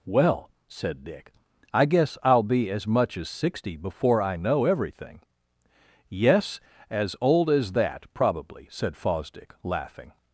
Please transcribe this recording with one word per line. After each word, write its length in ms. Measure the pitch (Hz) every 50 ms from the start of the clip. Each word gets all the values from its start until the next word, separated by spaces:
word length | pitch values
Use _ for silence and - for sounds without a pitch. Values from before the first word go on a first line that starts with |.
| _
"Well," 440 | 95 95 127 156 175 107 - - _ _ _ _
said 360 | _ - - - 87 76 65 67
Dick, 300 | 80 78 69 _ - _ _ _ _ _ _ _ _ -
"I 120 | 113 143
guess 320 | 147 165 175 156 - - - -
I'll 200 | 131 127 120 107
be 260 | 104 123 123 117 95
as 180 | 98 104 95
much 300 | 107 110 123 123 - -
as 120 | 90 80 -
sixty 480 | - - - 175 - - - 101 85
before 440 | 73 80 95 - - - 123 117 110
I 160 | 98 95 92
know 280 | 85 87 110 143 147 120
everything." 560 | 156 190 147 110 92 - - - - 82 87 _ _ _ _ _ _ _ _ _ _ _ _ _ _ _ _ _ _
"Yes; 500 | 101 95 107 120 170 208 - - - - _ _ _ - - _
as 260 | 113 107 107 95 - -
old 280 | 127 131 156 170 170 156
as 240 | 147 143 120 95 92
that, 320 | 120 104 85 67 - - - _
probably," 560 | - 131 110 87 78 71 _ - 64 69 _
said 260 | - - 113 92 73
Fosdick, 560 | - - 101 87 80 78 - _ - - _ - _ -
laughing. 480 | 90 90 82 67 - _ - 64 65 _ _ _ _